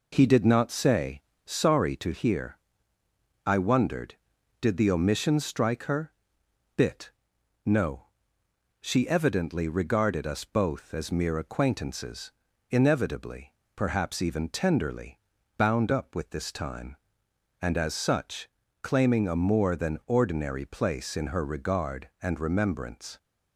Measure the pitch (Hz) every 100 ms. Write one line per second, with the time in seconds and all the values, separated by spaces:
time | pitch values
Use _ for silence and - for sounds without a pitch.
0 | _ - 127 127 113 117 117 - 147 107
1 | 67 69 _ _ - - 165 151 80 69
2 | 90 80 123 85 62 - _ _ _ _
3 | _ _ _ _ - 98 92 127 98 64
4 | 60 - _ _ _ _ 117 87 104 87
5 | 92 104 - 151 - - 113 120 - 143
6 | 156 _ _ _ _ _ _ - 117 -
7 | - _ _ _ _ _ 104 107 82 67
8 | _ _ _ _ _ _ _ _ - 135
9 | - 170 156 95 82 85 82 85 80 110
10 | 107 80 76 71 - 110 92 71 - 80
11 | 78 87 85 80 78 - 139 110 69 -
12 | 60 58 - _ _ _ _ 123 135 151
13 | 87 69 60 62 65 _ _ - 95 95
14 | 85 - 87 80 80 - 190 143 76 60
15 | 60 - _ _ _ - 107 117 113 135
16 | - 90 - 78 - - 76 60 62 67
17 | _ _ _ _ _ _ 90 82 78 -
18 | - 110 - - - _ _ _ - 135
19 | 127 117 98 85 90 110 95 85 82 76
20 | - 120 117 78 73 67 71 - 107 67
21 | - 82 76 87 73 76 67 95 73 65
22 | - _ 92 85 78 92 104 71 60 -
23 | - - _ _ _